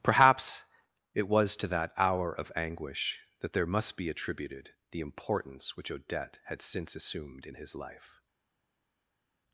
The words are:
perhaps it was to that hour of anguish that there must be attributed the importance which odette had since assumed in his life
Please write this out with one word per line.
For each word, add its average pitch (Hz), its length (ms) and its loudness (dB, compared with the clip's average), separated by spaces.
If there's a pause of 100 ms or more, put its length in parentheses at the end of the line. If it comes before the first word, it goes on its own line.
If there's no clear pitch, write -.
perhaps - 600 6 (500)
it 104 140 0
was 104 280 6
to - 120 -2
that 85 280 0
hour 92 380 2
of - 220 -6
anguish 80 640 -4 (220)
that - 120 -6
there 87 140 2
must 101 300 0
be 85 120 -2
attributed 69 640 -6 (180)
the 87 100 -6
importance 73 760 -4
which - 140 -8
odette 71 540 -6
had 76 160 -8
since - 340 -4
assumed 69 500 -6
in 73 100 -12
his 71 200 -10
life - 460 -14 (1300)